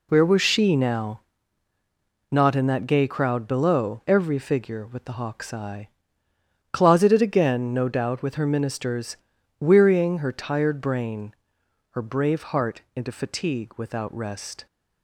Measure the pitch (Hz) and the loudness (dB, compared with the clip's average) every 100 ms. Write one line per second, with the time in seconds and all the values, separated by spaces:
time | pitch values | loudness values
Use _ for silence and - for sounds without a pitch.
0 | _ 156 170 190 - - 208 143 127 117 | _ 4 6 4 2 2 2 2 2 -2
1 | 110 107 _ _ _ _ _ _ _ _ | -6 -10 _ _ _ _ _ _ _ _
2 | _ _ _ 143 139 135 131 131 127 147 | _ _ _ 2 4 4 0 0 0 2
3 | 139 - 135 120 107 131 165 156 107 107 | 2 0 -2 -2 -2 0 2 2 -2 -6
4 | - 196 165 139 - 139 113 110 107 123 | 0 2 2 -4 -2 -4 -4 -12 -10 -12
5 | - 113 117 - - 117 104 101 101 _ | -12 -8 -8 -10 -12 -10 -10 -12 -14 _
6 | _ _ _ _ _ _ _ - 175 170 | _ _ _ _ _ _ _ 4 6 6
7 | 202 214 220 196 147 123 123 127 127 123 | 6 4 4 2 2 0 -2 -2 -2 -2
8 | 120 127 139 156 147 147 139 - 127 120 | -4 -4 -6 -4 -2 0 -2 -4 -6 -6
9 | 117 - _ _ _ _ 147 196 196 185 | -8 -16 _ _ _ _ 6 6 6 4
10 | 175 175 139 - - 147 151 143 139 127 | 0 -2 -4 -6 -4 0 0 -2 -4 -2
11 | 117 110 101 _ _ _ _ _ _ 123 | -4 -8 -12 _ _ _ _ _ _ -8
12 | 110 131 143 156 - 143 120 - _ - | -4 -2 0 -2 -2 -2 -2 -6 _ -10
13 | 123 - 135 - 175 127 110 - 113 117 | -10 -8 -10 -6 -4 -4 -8 -12 -8 -8
14 | 107 113 107 101 - - - _ _ _ | -8 -8 -8 -10 -14 -16 -20 _ _ _